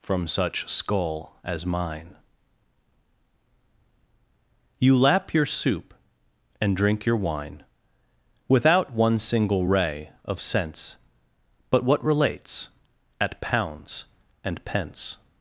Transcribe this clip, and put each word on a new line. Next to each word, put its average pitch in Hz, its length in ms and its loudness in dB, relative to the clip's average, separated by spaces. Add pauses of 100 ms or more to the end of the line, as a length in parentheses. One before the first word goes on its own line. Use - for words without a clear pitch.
from 90 260 -2
such - 420 -2
skull 85 720 -4
as 85 220 -6
mine 87 500 -4 (2750)
You 131 180 6
lap 151 360 4
your 151 120 4
soup, - 480 -2 (680)
and 101 160 2
drink 104 300 2
your 117 120 2
wine. 78 460 -4 (840)
Without 156 440 2
one 113 260 2
single 104 480 2
ray 82 460 0 (120)
of - 160 -4
sense - 580 -4 (720)
But 127 140 4
what 135 200 0
relates 147 680 -2 (500)
at - 220 -2
pounds 82 640 -4 (380)
and 87 220 -4
pence. - 520 -6 (240)